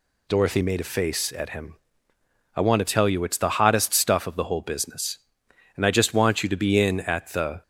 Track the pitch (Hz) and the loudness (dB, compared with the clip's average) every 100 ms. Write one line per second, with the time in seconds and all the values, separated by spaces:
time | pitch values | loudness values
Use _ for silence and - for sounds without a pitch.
0 | _ _ _ 101 98 101 92 92 82 - | _ _ _ 2 2 2 0 -4 -4 -2
1 | 85 76 - 87 76 80 78 76 _ _ | -2 -4 -6 -8 -10 -10 -14 -18 _ _
2 | _ _ _ _ _ - 101 110 95 110 | _ _ _ _ _ 0 2 2 2 2
3 | 104 92 87 - 90 - 107 110 - - | 2 0 -4 -2 -2 4 4 4 0 0
4 | - 92 - 87 82 85 78 73 - - | 2 0 0 -6 -4 -4 -4 -6 -6 -6
5 | - - _ _ _ _ _ - 98 107 | -10 -10 _ _ _ _ _ 0 2 2
6 | 110 110 110 107 98 95 101 101 101 92 | 2 4 2 2 -2 0 2 4 2 0
7 | - 85 - 90 78 82 | -2 -4 -4 -4 -4 -6